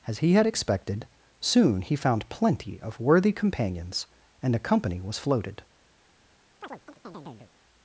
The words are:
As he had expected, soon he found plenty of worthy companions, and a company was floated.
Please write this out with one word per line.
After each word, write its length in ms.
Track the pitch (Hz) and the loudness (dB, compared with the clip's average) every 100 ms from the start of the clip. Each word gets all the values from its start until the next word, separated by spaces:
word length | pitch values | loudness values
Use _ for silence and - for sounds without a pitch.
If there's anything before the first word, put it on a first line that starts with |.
| - | -6
As 120 | 107 | 0
he 140 | 160 | 4
had 140 | 196 | 6
expected, 600 | 220 - - 95 - 104 - _ _ _ | 4 0 -2 -2 -2 -8 -8 _ _ _
soon 400 | - 247 185 92 | 2 4 4 2
he 140 | - | -2
found 340 | 147 135 113 - | 0 2 0 -4
plenty 500 | - 220 131 - 90 | 0 0 0 -4 -10
of 180 | 110 - | -12 -4
worthy 340 | 120 175 196 | 4 6 6
companions, 760 | 208 208 - 104 87 87 - - _ _ _ | 0 -4 -2 -4 -4 -8 -10 -12 _ _ _
and 140 | 127 | -2
a 40 | 113 | 0
company 420 | - 214 107 87 | 2 0 0 -6
was 180 | 95 - | -8 -6
floated. 440 | 139 131 98 - - _ _ _ _ _ _ _ _ _ 381 254 - 294 202 165 156 110 104 _ _ _ | 0 0 -2 -12 -20 _ _ _ _ _ _ _ _ _ -16 -16 -18 -20 -18 -16 -16 -18 -20 _ _ _